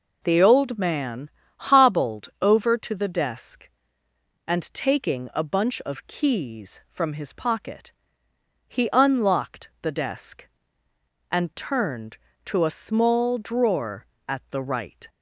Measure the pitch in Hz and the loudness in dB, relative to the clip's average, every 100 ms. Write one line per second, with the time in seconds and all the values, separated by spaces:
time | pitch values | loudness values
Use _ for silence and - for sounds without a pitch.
0 | _ _ - 165 190 262 269 220 180 156 | _ _ 0 6 8 6 4 -2 -2 -2
1 | 131 117 147 _ _ _ - 269 262 180 | -4 -6 -10 _ _ _ 4 6 8 4
2 | 123 107 - _ 202 220 233 233 - 190 | -2 -4 -14 _ 4 4 4 -2 -4 -4
3 | 196 175 139 113 - - - _ _ _ | -2 -2 -2 -4 -14 -18 -20 _ _ _
4 | _ _ _ _ - 175 - - 269 285 | _ _ _ _ -4 -2 -2 -2 0 2
5 | - 127 127 - 156 190 226 - - 139 | 0 -4 -4 -4 -2 0 0 -2 -8 -10
6 | - - 285 226 123 113 98 - _ - | -12 -2 0 0 -4 -10 -12 -16 _ -4
7 | 160 151 147 - 247 226 - 85 - _ | -4 -4 -10 -6 -4 -4 -6 -14 -18 _
8 | _ _ _ _ _ _ _ - 240 247 | _ _ _ _ _ _ _ -2 0 4
9 | 277 262 202 170 - - - _ 160 147 | 4 2 2 0 -2 -14 -20 _ -6 -4
10 | 131 95 - - - _ _ _ _ _ | -6 -6 -14 -18 -20 _ _ _ _ _
11 | _ _ _ 180 175 - - 269 185 120 | _ _ _ -2 -2 -6 -4 -2 0 -4
12 | 110 - _ _ - 190 160 - - 220 | -10 -14 _ _ -4 0 0 -2 -2 2
13 | 233 233 240 247 208 233 240 170 113 101 | 2 2 0 -4 -4 0 2 2 -2 -8
14 | _ _ - 135 _ 135 131 127 92 _ | _ _ -8 -8 _ -6 -4 -4 -6 _
15 | - _ | -20 _